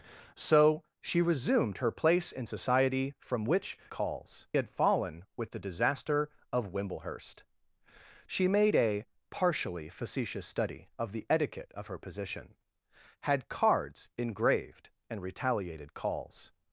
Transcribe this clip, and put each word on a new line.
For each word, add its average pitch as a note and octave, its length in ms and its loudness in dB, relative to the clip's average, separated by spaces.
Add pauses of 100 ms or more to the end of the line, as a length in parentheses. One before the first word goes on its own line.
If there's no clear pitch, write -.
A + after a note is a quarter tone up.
(340)
So D#3 480 6 (160)
she - 220 0
resumed D#3 560 2
her A#2+ 140 0
place F3 400 2
in B2+ 160 -6
society C3 720 0
from A2+ 240 -4
which D#3 340 0 (120)
calls - 680 -6
had B2+ 120 0
fallen A2 560 0 (140)
with A2+ 140 -4
the A2+ 60 -8
disaster B2 720 0 (220)
of A#2+ 220 0
Wimblehurst. F2 680 -6 (840)
She - 180 0
made G3+ 300 4
a G#2+ 300 2 (240)
partially F2+ 580 0
facetious A2+ 580 -4
study F2 520 -4
of G#2+ 160 -6
the A2+ 160 -8
etiquette - 440 -2
of G2+ 140 -12
her F2+ 100 -10
position, F#2 600 -10 (640)
had C#3+ 260 0
cards G2+ 720 0
engraved A2 720 0 (200)
and G#2 120 -6
retaliated F2+ 720 -4
calls. - 580 -8 (220)